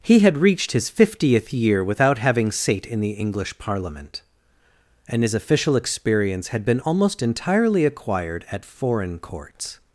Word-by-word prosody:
He 230 0 +7
had 195 -9 +5
reached 190 0 +3
his 120 -3 -1
fiftieth 155 - +2
year 110 -6 +1
without 135 +8 +2
having 115 -2 +1
sate 100 -1 -1
in 115 -2 -5
the 105 0 -2
English 105 -2 -6
Parliament; 90 -8 -8 0.9
and 115 -1 0
his 115 0 -1
official 150 +5 +1
experience 105 -6 -1
had 115 -3 -5
been 120 +2 +2
almost 185 +5 0
entirely 180 - +1
acquired 90 - -4
at 100 - -9
foreign 110 -10 -4
courts. - - -12
115 Hz, 150 wpm, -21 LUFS, 105-150 Hz, 0.9 s, He